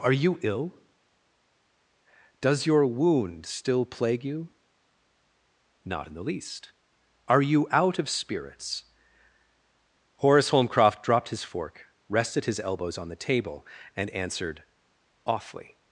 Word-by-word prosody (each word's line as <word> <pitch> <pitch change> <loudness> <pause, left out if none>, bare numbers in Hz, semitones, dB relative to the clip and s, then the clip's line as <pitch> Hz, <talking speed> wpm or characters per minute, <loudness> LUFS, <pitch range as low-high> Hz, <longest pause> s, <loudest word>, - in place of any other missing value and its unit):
Are 125 - +3
you 170 +6 +3
ill? 140 - -3 1.7
Does 135 +1 +2
your 150 -3 +6
wound 120 - +1
still 125 +7 -1
plague 120 -1 -2
you?" 155 +4 -6 1.4
"Not - - -6
in - - -17
the - - -11
least." - - -7 0.6
"Are 125 +4 +7
you 150 +1 +3
out 185 0 +3
of 155 - -1
spirits?" 70 - -5 1.3
Horace 140 +1 +6
Holmcroft 120 -6 +5
dropped - - +2
his - - -6
fork, - - -9 0.2
rested 115 +3 0
his 115 -3 -2
elbows 90 -3 -5
on 85 -2 -9
the 85 - -11
table, 120 - -2 0.3
and 100 +1 -3
answered: 90 -3 -5 0.6
"Awfully." - - -5
125 Hz, 120 wpm, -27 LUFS, 100-145 Hz, 1.7 s, Are